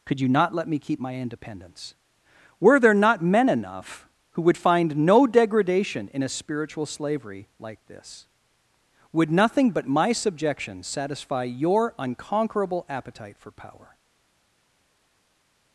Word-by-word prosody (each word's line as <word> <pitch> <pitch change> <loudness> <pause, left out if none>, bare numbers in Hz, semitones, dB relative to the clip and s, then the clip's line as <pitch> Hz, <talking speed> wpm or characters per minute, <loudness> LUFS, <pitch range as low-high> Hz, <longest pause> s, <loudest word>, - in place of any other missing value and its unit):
Could 145 -2 -4
you 135 - 0
not 155 +7 +2
let 165 -1 -4
me 150 -2 -3
keep 150 +2 -6
my 130 0 -8
independence? 115 -8 -13 0.6
Were 285 - +7
there 225 -5 +6
not 210 -1 +3
men 210 +9 +4
enough 95 -4 -6 0.2
who - - -6
would 175 0 +4
find 170 -4 +1
no 200 - +6
degradation 205 - +1
in 135 0 -5
a 130 - -5
spiritual 155 +2 -7
slavery 135 -10 -8
like 110 -3 -15
this? - - -19 0.9
Would 165 0 +1
nothing 230 - +3
but 160 -6 -5
my 160 +12 +1
subjection 150 - -4
satisfy 140 - -6
your 170 - -1
unconquerable 190 - -4
appetite 125 -6 -12
for - - -21
power?" - - -24
155 Hz, 135 wpm, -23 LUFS, 130-200 Hz, 0.9 s, Were